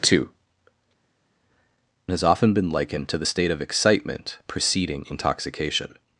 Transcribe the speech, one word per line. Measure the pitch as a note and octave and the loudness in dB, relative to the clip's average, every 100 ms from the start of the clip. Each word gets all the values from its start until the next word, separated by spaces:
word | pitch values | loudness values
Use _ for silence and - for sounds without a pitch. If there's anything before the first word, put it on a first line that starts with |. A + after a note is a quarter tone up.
Two, | - E2+ A#1+ _ _ _ _ _ _ _ _ _ _ _ _ _ _ _ _ _ - | 4 4 2 _ _ _ _ _ _ _ _ _ _ _ _ _ _ _ _ _ -6
Has | F2+ | 0
often | F2 E2 A2+ | 4 4 4
been | G#2 F2+ | 4 0
likened | D#2 D2 D2+ C#2 | -2 -2 -4 -4
to | D#2+ | -4
the | |
state | D#2+ - F2 | -2 0 0
of | D#2 | 0
excitement | C#2+ - G#2+ G#2+ - C2 - - - | -4 2 4 4 0 -10 -10 -16 -10
preceding | F2+ - F#2+ E2+ C#2+ - | -4 -2 0 -2 -4 -8
intoxication. | D2 D#2+ - C#2 - D2+ - C#2+ - _ | -2 -2 -2 -6 -6 -4 -4 -6 -16 _